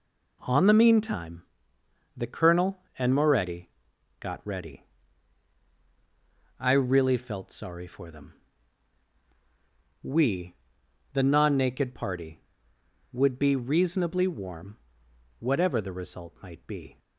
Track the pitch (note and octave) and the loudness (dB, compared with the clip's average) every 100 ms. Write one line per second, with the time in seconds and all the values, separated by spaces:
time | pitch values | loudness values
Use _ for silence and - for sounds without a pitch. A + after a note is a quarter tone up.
0 | _ _ _ _ - B2+ F#3+ G#3+ A#3 A3+ | _ _ _ _ -2 2 6 6 6 4
1 | G#3+ F#2 E2 E2+ _ _ _ _ _ _ | 2 -6 -6 -12 _ _ _ _ _ _
2 | _ - A#2+ - E3 E3+ F#3+ G3 _ - | _ -8 -8 2 4 4 0 -4 _ -4
3 | B2+ C3+ D3+ B2+ F2+ F2 - _ _ _ | 0 2 2 2 0 -6 -12 _ _ _
4 | _ _ F#2+ E2+ G#2 F#2+ - - _ _ | _ _ -8 -8 -6 -6 -8 -14 _ _
5 | _ _ _ _ _ _ _ _ _ _ | _ _ _ _ _ _ _ _ _ _
6 | _ _ _ _ _ _ B2+ C#3 B2+ C3+ | _ _ _ _ _ _ 2 2 4 4
7 | C3 B2+ - G2+ F#2+ - G2 F2 F2+ - | 4 0 0 -6 -6 -10 -8 -8 -10 -12
8 | E2+ D2+ D#2 - _ _ _ _ _ _ | -14 -12 -16 -20 _ _ _ _ _ _
9 | _ _ _ _ _ _ _ _ _ _ | _ _ _ _ _ _ _ _ _ _
10 | C3+ D3 C#3 F#2 F2 _ _ _ _ _ | -2 2 2 0 -8 _ _ _ _ _
11 | _ C3+ C3+ D3 D3+ C#3 C3 B2+ C3 - | _ 0 4 4 4 2 0 0 -4 -4
12 | A2 F2+ D#2+ D#2 _ _ _ _ _ _ | -6 -4 -8 -14 _ _ _ _ _ _
13 | _ B2 C3+ B2+ C#3+ C3+ A#2+ D#3+ F3+ F#3+ | _ 0 0 2 0 0 0 0 0 0
14 | E3+ F3+ F#3 C3+ F#2 E2+ G2 G#2+ _ _ | -2 0 -2 -2 -8 -8 -12 -16 _ _
15 | _ _ _ _ A#2+ C#3 F3+ C3 G2 F2+ | _ _ _ _ -2 0 2 0 -4 -6
16 | F2+ - E2+ _ F#2 E2 - G2 - - | -8 -10 -12 _ -14 -14 -10 -10 -10 -20
17 | _ | _